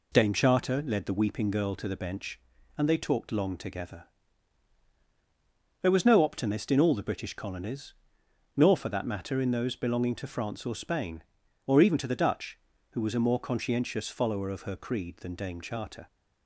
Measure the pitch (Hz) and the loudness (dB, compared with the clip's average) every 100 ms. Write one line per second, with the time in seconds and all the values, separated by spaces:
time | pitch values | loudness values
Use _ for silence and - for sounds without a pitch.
0 | _ 120 104 98 135 127 - 135 151 104 | _ 2 4 2 4 4 0 -4 -2 -4
1 | - 95 107 - 104 104 101 98 104 95 | -2 0 -2 0 -2 -2 -2 -4 -6 -4
2 | 90 95 - - _ _ _ - 147 160 | -6 -6 -10 -14 _ _ _ -4 0 0
3 | - 123 - 107 95 90 95 90 87 85 | 0 -4 -2 -2 -2 -4 -8 -8 -10 -12
4 | - _ _ _ _ _ _ _ _ _ | -18 _ _ _ _ _ _ _ _ _
5 | _ _ _ _ _ _ _ _ 190 185 | _ _ _ _ _ _ _ _ 2 4
6 | 233 220 151 - 110 107 - 135 165 110 | 6 6 6 0 -2 -2 2 4 6 4
7 | 98 95 98 - 104 92 95 139 - _ | -2 -6 -6 -8 -8 -6 -6 -8 -12 _
8 | _ _ _ _ _ - 165 190 - 98 | _ _ _ _ _ 4 4 4 0 -4
9 | 117 101 - 131 127 120 123 - 123 120 | -2 -6 -4 -2 0 0 -2 -2 -2 0
10 | 123 120 131 - 107 104 123 110 - 170 | 0 -2 -6 -6 -6 -6 -8 -8 -6 -4
11 | 95 80 _ _ _ _ - 139 202 160 | -4 -10 _ _ _ _ 4 8 8 4
12 | 120 123 160 - - - _ _ _ 123 | -2 0 0 0 -10 -16 _ _ _ -4
13 | 110 117 117 123 - 120 - 120 123 110 | -2 2 2 0 -2 -4 -2 -2 -2 -6
14 | - - 120 101 98 95 - 95 - 117 | -8 -2 -2 0 -4 -6 -8 -10 -6 -6
15 | 87 87 90 90 95 87 - 117 107 - | -6 -10 -10 -8 -8 -8 -8 -8 -8 -12
16 | - _ _ _ | -18 _ _ _